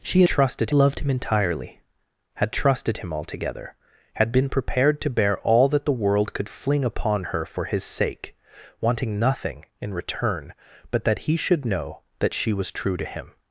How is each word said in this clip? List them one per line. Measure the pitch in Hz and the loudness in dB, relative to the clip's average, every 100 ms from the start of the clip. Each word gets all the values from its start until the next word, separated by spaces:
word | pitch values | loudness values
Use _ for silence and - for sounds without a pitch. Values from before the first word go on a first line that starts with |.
She | - 185 | 2 4
trusted | 175 - 135 - 107 | 4 4 2 0 0
loved | 143 143 - | 4 4 2
him | 139 | -2
entirely, | 131 - 107 95 78 - - _ _ _ _ _ - | -2 0 0 0 -2 -8 -16 _ _ _ _ _ -4
had | 110 | -2
trusted | - 139 131 - 110 | 2 2 2 -2 -4
him | 87 | -4
altogether, | 78 76 - 67 57 - _ _ _ _ | -6 -6 -6 -6 -6 -14 _ _ _ _
had | - 117 | -2 2
been | 127 135 | 2 2
prepared | 139 - - 139 147 | 0 0 2 2 2
to | 147 | -2
bear | 117 101 101 | 2 2 0
all | - 117 135 | 4 4 6
that | 143 - | 2 0
the | |
world | 123 101 101 107 | 2 2 2 0
could | - 104 | -4 -8
fling | - - 147 | -6 -2 0
upon | 127 - 110 104 90 | 0 0 0 0 -2
her | 82 80 | -4 -4
for | - 82 | -6 -2
his | 98 | -2
sake, | - - 90 - - _ _ - - _ | -2 -2 -2 -2 -16 _ _ -20 -20 _
wanting | 113 120 117 104 | -2 0 -2 0
nothing | 120 127 80 67 - _ | 0 0 -6 -8 -18 _
in | 107 | -6
return | 92 - - 117 87 73 - - - - | -6 -6 -4 -2 -2 -8 -18 -20 -20 -6
but | 117 | -2
that | 110 107 | 0 -2
he | - 160 | -2 -2
should | - 165 | 0 0
know | 127 92 73 - _ _ | 2 -2 -4 -10 _ _
that | 104 | -2
she | - - | 0 -2
was | 98 92 | -2 -2
true | - 101 90 | -4 -4 -2
to | - | -6
him. | - 67 _ _ | -8 -12 _ _